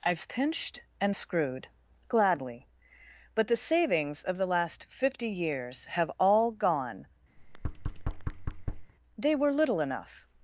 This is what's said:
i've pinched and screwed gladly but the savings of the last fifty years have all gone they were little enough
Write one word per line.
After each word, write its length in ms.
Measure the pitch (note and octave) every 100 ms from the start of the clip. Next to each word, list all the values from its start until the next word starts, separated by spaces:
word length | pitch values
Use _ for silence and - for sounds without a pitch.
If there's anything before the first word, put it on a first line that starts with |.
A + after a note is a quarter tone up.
i've 240 | F3+ E3+ -
pinched 560 | - D4 D#4+ - - - _
and 160 | G3+
screwed 540 | G3 - F3 C#3+ B2+ - _ _ _ _
gladly 640 | A#3 G3 D#3+ B2+ A#2+ - _ _ - - - -
but 140 | - A3
the 80 | A#3
savings 680 | - E4 D#4+ E3 D3 D3
of 140 | - F3+
the 80 |
last 400 | F#3 F3+ E3+ -
fifty 420 | - - C4 - A#3
years 560 | F#3 D#3+ C#3 B2 -
have 260 | - F3+ D#3+ -
all 340 | F#3+ G#3+ A#3
gone 540 | G#3+ F#3+ D3+ B2 F#2 - _ _ - - - - - - - - - - - - - - - - - _ -
they 160 | C#4+ D4
were 180 | D4
little 260 | C#4+ D4+ F#3
enough 460 | C#3 A#2+ F2 - - _